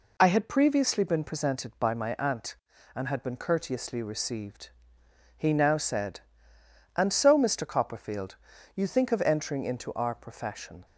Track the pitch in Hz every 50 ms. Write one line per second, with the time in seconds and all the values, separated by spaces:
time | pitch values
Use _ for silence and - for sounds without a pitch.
0 | _ _ _ _ 190 180 175 220 214 - - 269 285 294 285 285 269 - - -
1 | 196 - 175 156 151 - 160 147 - 139 135 127 - 117 - _ 123 113 117 117
2 | 110 113 - - 139 143 131 113 - - - _ _ _ _ - - - - 123
3 | 131 127 143 127 _ 131 123 - - - 170 160 - - 131 120 - - - 120
4 | 113 104 107 - - - 120 110 104 101 - - - - - - - - - _
5 | _ _ _ _ _ _ _ _ - 156 151 147 147 147 156 151 - - 131 104
6 | 101 98 - - _ _ _ _ _ - - - _ _ _ - _ _ _ -
7 | 185 196 - - - 277 302 294 262 214 - - 151 - - 135 117 - 117 110
8 | - - 104 101 95 95 - _ _ - - - - - _ - 196 185 - 262
9 | 262 247 233 202 - - 156 156 - - 147 139 104 104 127 120 - - - -
10 | 120 120 117 - - 120 - - 120 107 101 - - - 90 90 92 _ _